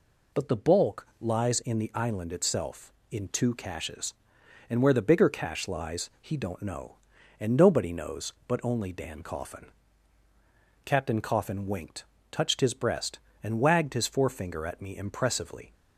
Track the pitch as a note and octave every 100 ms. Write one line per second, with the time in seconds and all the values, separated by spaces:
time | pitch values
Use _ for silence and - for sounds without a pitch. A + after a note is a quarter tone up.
0 | _ _ _ - C3+ A2 D3 G3 C3 -
1 | - _ A2+ A2 A#2+ A#2+ - A2+ G#2+ A2
2 | A#2 G2+ E2+ F2 - G#2+ D2+ - - _
3 | _ A2+ F#2+ - B2 A#2+ G2+ D#2+ - -
4 | - - _ _ - - - A#2 C3+ B2
5 | G2 E3+ F#3 - E2+ D#2 - E2 E2 F2
6 | - _ - D3+ G#2 F2+ G2+ D#2 B1 -
7 | _ _ - _ G#2+ C3 F#3+ D#3 E2+ E2+
8 | D2+ D2+ - _ - A#2+ A#2+ A#2+ F#2+ F2
9 | D#2+ D#2 - D2 B1+ - - _ _ _
10 | _ _ _ _ _ _ _ _ - C#3
11 | C3+ A2 - A2 G2+ G2 G2 G2 D#2 -
12 | - _ _ - D#3 - B2+ - A#2 D2+
13 | - - _ _ G#2 A2 C#3+ E3+ D3+ B2
14 | G#2+ - C3 - F#2 D#2+ D#2+ - G2 F2+
15 | G2 - B2+ - E2+ - - _ _